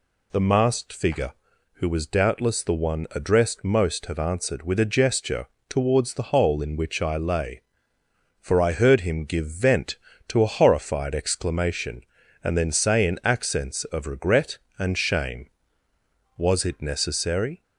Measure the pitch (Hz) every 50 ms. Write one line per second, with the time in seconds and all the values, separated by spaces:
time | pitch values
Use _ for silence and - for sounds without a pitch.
0 | _ _ _ _ _ _ - 101 95 95 101 104 113 120 120 - - _ - -
1 | - 90 76 - 67 67 - _ _ _ _ _ _ _ _ _ - 87 82 82
2 | 76 _ - 95 95 110 - - 117 117 110 - - - 87 80 80 80 80 78
3 | 80 - - - 73 - 101 113 117 113 - - - 95 104 113 101 85 - -
4 | - - 78 78 78 85 92 87 - - - 64 73 85 95 104 113 110 - 127
5 | 127 131 - - - - 67 60 64 _ _ _ _ _ - 135 127 127 131 135
6 | 123 - - - 117 - - 139 110 80 73 76 73 76 76 78 80 - - -
7 | 90 78 78 78 80 85 90 82 71 62 62 - _ _ _ _ _ _ _ _
8 | _ _ _ _ _ _ _ _ _ - 95 90 87 85 80 - 113 131 135 113
9 | 87 87 80 80 76 73 87 85 78 78 78 87 113 131 127 82 - - - _
10 | _ - - _ _ - - 120 110 110 - - 170 127 85 71 - - - 71
11 | 71 71 71 76 - - - _ - 87 82 85 87 87 - - - - 60 -
12 | _ _ _ _ _ _ _ _ - 85 85 85 82 80 78 - - 107 107 117
13 | 104 85 92 - - 110 123 - - - - 78 69 67 - - - - - 80
14 | 73 76 67 67 - 90 107 139 156 - - - _ _ _ - 95 92 92 -
15 | - - - 80 67 65 62 62 69 _ _ _ _ _ _ _ _ _ _ _
16 | _ _ _ _ _ _ _ - - 92 95 92 - 90 80 _ 73 73 69 -
17 | - - 80 - - 85 85 92 107 135 170 - _ _ _